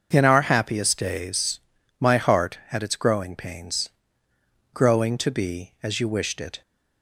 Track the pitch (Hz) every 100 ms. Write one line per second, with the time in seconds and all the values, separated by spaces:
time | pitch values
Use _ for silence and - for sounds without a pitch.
0 | _ 151 135 135 139 123 - 107 101 -
1 | 95 90 90 92 - - _ _ _ _
2 | 123 123 - 98 87 - - 117 107 -
3 | 120 107 92 87 92 85 87 - - _
4 | _ _ _ _ _ _ _ - 123 117
5 | 113 120 - 123 92 87 90 _ 107 107
6 | 117 107 90 - 73 - _ _ _ _